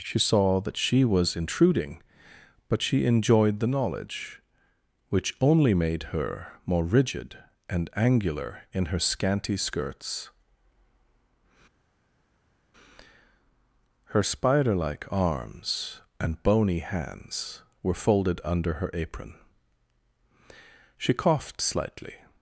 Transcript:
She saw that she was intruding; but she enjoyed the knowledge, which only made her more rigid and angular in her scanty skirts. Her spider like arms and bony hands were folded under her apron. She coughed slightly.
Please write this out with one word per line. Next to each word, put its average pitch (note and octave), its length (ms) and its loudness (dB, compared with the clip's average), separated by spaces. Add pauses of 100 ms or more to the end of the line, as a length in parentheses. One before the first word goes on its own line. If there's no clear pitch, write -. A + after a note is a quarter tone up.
She - 160 -2
saw F#2+ 420 4
that - 160 -8
she C3 280 2
was F#2 300 2
intruding; E2+ 640 0 (680)
but A2 120 0
she C3 240 0
enjoyed A2 540 4
the A#2 140 0
knowledge, E2+ 680 -6 (680)
which - 300 0
only C#3 360 6
made E2 340 0
her C2 440 -6 (120)
more F2 180 2
rigid E2+ 540 0 (320)
and E2+ 260 -2
angular G2 680 0 (100)
in F#2 140 -2
her F2+ 100 -2
scanty G2 600 -2
skirts. - 760 -8 (3750)
Her G#2 100 2
spider B2+ 540 2
like D#2 340 -4
arms D2+ 920 -4 (180)
and E2 240 -4
bony G2+ 360 4
hands - 840 -10 (200)
were F2+ 120 0
folded F#2+ 500 0
under E2 300 -2
her D#2 200 -6
apron. - 460 -10 (1600)
She - 160 0
coughed - 480 0
slightly. - 560 -6 (240)